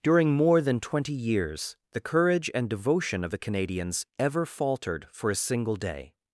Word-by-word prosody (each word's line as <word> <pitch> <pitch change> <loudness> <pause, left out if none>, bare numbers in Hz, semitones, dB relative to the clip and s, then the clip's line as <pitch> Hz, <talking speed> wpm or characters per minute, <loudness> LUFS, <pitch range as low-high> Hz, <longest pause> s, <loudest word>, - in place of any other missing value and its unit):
During 160 -1 +6
more 165 +4 +6
than 135 -5 +1
twenty 150 +3 -3
years 105 - -2
the - - -5
courage 170 0 +3
and 125 -1 0
devotion 115 - 0
of 85 - -6
the - - -3
Canadians 95 -4 -3
ever 145 +6 +1
faltered 135 -5 -3
for 110 - -2
a 100 - 0
single 115 -1 0
day. 90 -8 -8
125 Hz, 170 wpm, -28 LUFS, 100-155 Hz, -, During